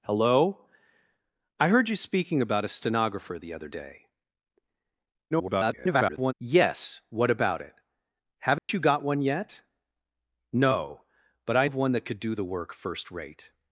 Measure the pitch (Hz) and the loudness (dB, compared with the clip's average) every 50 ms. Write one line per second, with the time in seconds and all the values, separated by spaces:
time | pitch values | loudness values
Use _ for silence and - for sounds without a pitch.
0 | _ - 104 107 110 120 123 135 160 196 196 - _ _ _ _ _ _ _ _ | _ -2 0 2 4 4 6 4 4 2 0 -6 _ _ _ _ _ _ _ _
1 | _ _ _ _ _ _ _ _ _ _ _ _ 151 170 208 254 240 214 220 - | _ _ _ _ _ _ _ _ _ _ _ _ 2 4 4 4 2 2 -2 -6
2 | - - - 190 175 - 170 143 120 107 107 104 101 101 - - - 117 113 113 | -4 -2 -2 -2 0 0 0 0 2 2 0 0 0 -2 -6 -4 -4 0 0 2
3 | 113 110 101 95 - - 90 82 82 82 82 80 78 73 71 82 71 69 67 - | 0 0 -2 -6 -10 -10 -12 -10 -10 -12 -12 -10 -12 -10 -10 -12 -12 -12 -18 -20
4 | _ _ _ _ _ _ _ _ _ _ _ _ _ _ _ _ _ _ _ _ | _ _ _ _ _ _ _ _ _ _ _ _ _ _ _ _ _ _ _ _
5 | _ _ _ _ _ _ 156 165 180 185 - - 196 226 240 - - 185 156 135 | _ _ _ _ _ _ -2 -2 0 0 0 2 0 0 -2 -2 -4 0 2 2
6 | 113 92 - - 127 131 127 _ 123 117 139 180 135 90 69 - - - - - | 2 2 0 0 -2 -2 -2 _ -6 2 4 4 4 4 0 -4 -8 -10 -12 -16
7 | _ _ 120 107 120 120 117 107 120 98 85 78 73 69 _ _ _ _ _ _ | _ _ -2 0 2 2 2 2 2 0 0 -2 -6 -14 _ _ _ _ _ _
8 | _ _ _ _ _ _ _ _ - - 139 151 _ - - 190 151 151 143 147 | _ _ _ _ _ _ _ _ -2 -2 -2 0 _ -6 -6 0 2 2 2 2
9 | 143 143 143 143 139 135 139 170 208 - - - _ _ _ _ _ _ _ _ | 0 -2 -2 0 0 0 0 -2 -6 -8 -14 -20 _ _ _ _ _ _ _ _
10 | _ _ _ _ _ _ _ _ _ _ - 120 139 131 120 92 76 71 71 - | _ _ _ _ _ _ _ _ _ _ 0 2 4 4 2 0 -2 -8 -12 -18
11 | _ _ _ _ _ _ _ _ _ - 113 127 135 143 135 131 135 131 127 117 | _ _ _ _ _ _ _ _ _ 2 2 4 4 2 0 0 0 2 0 0
12 | - - 113 98 - 113 110 104 98 90 95 90 85 - - - - 95 82 - | -2 -4 -8 -6 -4 -4 -4 -4 -4 -4 -4 -6 -6 -10 -14 -10 -8 -8 -8 -8
13 | - - 90 85 76 71 78 - - - _ _ _ _ | -10 -10 -10 -12 -12 -12 -16 -20 -20 -20 _ _ _ _